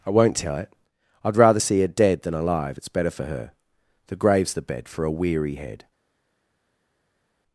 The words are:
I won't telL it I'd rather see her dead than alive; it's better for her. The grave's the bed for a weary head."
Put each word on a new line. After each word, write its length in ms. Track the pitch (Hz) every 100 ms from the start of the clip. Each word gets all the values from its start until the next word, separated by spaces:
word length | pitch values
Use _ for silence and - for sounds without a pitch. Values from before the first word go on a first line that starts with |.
I 40 | -
won't 280 | 104 113 -
telL 260 | 80 71
it 100 | 98 _ _ _ _ _
I'd 140 | 107 107
rather 220 | 113 107
see 240 | - 98
her 80 | 92
dead 340 | 82 101 85
than 100 | 87
alive; 440 | 82 85 82 69 71
it's 100 | -
better 240 | 92 85
for 140 | -
her. 280 | 69 69 57 _ _ _ _ _ _
The 80 |
grave's 380 | 92 107 98 92
the 80 | -
bed 260 | 69 64 -
for 160 | -
a 80 | 80
weary 460 | 78 90 80 73 71
head." 280 | 69 52 - _ _ _ _ _ _ _ _ _ _ _ _ _ _ _ _